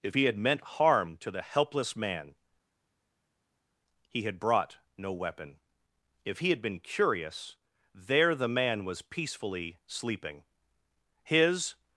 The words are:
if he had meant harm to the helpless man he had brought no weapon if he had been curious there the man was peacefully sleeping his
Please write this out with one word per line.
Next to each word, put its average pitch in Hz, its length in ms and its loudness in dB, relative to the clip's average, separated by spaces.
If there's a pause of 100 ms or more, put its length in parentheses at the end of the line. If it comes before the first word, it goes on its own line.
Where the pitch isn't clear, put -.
if 98 120 -2
he 135 120 4
had 113 120 2
meant 131 240 2
harm 104 560 2
to - 140 -8
the 92 100 -6
helpless 143 540 -2
man 90 400 -6 (1700)
he 113 140 -6
had 101 160 -4
brought 107 380 2 (200)
no 95 160 -6
weapon 82 460 -8 (680)
if 98 140 -6
he 180 100 0
had 143 120 2
been 101 200 -4
curious 95 760 -2 (400)
there 143 400 2
the 131 140 0
man 120 340 0
was 92 180 -6
peacefully 92 760 -8 (100)
sleeping 82 560 -6 (800)
his 165 520 4 (220)